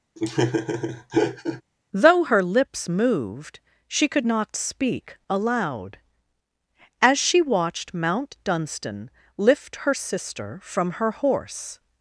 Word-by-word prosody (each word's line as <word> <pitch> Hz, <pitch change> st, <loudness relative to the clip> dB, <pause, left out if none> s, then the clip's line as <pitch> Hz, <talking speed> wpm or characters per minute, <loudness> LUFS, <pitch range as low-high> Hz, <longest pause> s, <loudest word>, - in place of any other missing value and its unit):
Though 330 Hz, -, +8 dB
her 220 Hz, -10 st, +4 dB
lips 190 Hz, +2 st, 0 dB
moved, 160 Hz, -, -2 dB, 0.3 s
she 300 Hz, -, +2 dB
could 285 Hz, -5 st, 0 dB
not 220 Hz, -2 st, -1 dB
speak 260 Hz, -4 st, -4 dB
aloud, 230 Hz, +5 st, -2 dB, 1.0 s
as 255 Hz, +4 st, +7 dB
she 355 Hz, +5 st, +5 dB
watched 175 Hz, -, -1 dB
Mount 180 Hz, +11 st, -2 dB
Dunstan 140 Hz, -, -5 dB, 0.3 s
lift 250 Hz, +9 st, +3 dB
her 280 Hz, -, +1 dB
sister 165 Hz, -, -7 dB
from 180 Hz, -3 st, -2 dB
her 225 Hz, -1 st, +1 dB
horse. 280 Hz, +3 st, -3 dB
215 Hz, 100 wpm, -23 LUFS, 170-265 Hz, 1.0 s, Though